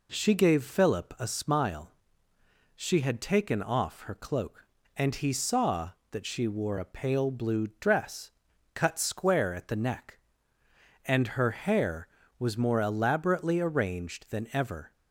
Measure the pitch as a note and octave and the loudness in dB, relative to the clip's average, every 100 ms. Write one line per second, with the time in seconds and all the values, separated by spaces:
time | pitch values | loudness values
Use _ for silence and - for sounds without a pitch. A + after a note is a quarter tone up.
0 | _ - - G3 F#3 D3+ C3 - F#3 F2+ | _ 0 2 6 6 4 2 4 4 4
1 | - - A#2+ - - D3 A#2+ D2+ D#2+ _ | -4 -8 -6 -6 -2 0 0 -4 -14 _
2 | _ _ _ _ _ _ _ _ - F3+ | _ _ _ _ _ _ _ _ 0 0
3 | C3+ A#2+ - G3+ G#3 A2 G2+ B2 E2+ - | 2 -4 0 0 2 -2 0 0 -2 -6
4 | - - - C3+ E2+ - _ _ _ - | -12 -12 -4 -4 -4 -10 _ _ _ -2
5 | C#3 C3+ C#3+ C3 - B3 A3+ F2+ E2 - | -2 0 -2 -2 0 2 2 0 -4 -12
6 | _ G#2+ - - A2+ G#2 G#2 G2 F#2 - | _ -10 -8 -2 -2 -2 -2 -4 -6 -6
7 | C3+ C3+ C3+ B2 A2+ A2 A2 _ G#3 G3 | -2 0 0 -2 -2 0 -2 _ 2 2
8 | - - - _ _ _ _ - E3 - | 0 -16 -18 _ _ _ _ -2 -2 0
9 | - - F#3+ F3 G2 F2 - G#2+ B2 G#2+ | -4 0 2 4 2 -4 -4 -2 -2 -4
10 | - _ _ _ _ _ _ _ - _ | -10 _ _ _ _ _ _ _ -20 _
11 | - C3 A#2+ C3 B2 - - G#3+ G#2+ D#2+ | 0 2 2 2 0 0 0 2 2 -2
12 | - _ _ _ B2 G#2+ A#2+ A#2 G#2 G#2+ | -12 _ _ _ -2 0 2 2 2 2
13 | A2+ D#3 F3+ F3+ E3 E3+ E3+ D3 G2 F2+ | 2 2 2 0 0 0 2 2 0 -2
14 | F2 - - A2 A2+ C#3 C3 D#2+ C#2+ _ | -8 -10 -8 -6 -2 -2 -2 -6 -12 _
15 | _ | _